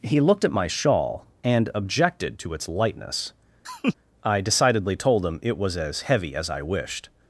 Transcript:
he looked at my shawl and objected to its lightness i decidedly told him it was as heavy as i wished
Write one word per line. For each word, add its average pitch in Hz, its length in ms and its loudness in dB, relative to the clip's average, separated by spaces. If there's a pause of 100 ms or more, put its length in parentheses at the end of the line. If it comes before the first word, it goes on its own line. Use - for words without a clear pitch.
he 127 180 2
looked 190 240 6
at - 80 2
my 95 160 0
shawl 80 580 0 (180)
and 117 320 2
objected 101 640 -2
to 82 140 -8
its - 140 -8
lightness - 680 -4 (920)
i 104 160 2
decidedly 107 560 2
told 110 280 2
him 82 180 -2
it 113 160 -2
was 92 180 -2
as 76 260 -6
heavy 87 340 0
as 78 140 -6
i 71 120 -6
wished - 480 -6 (200)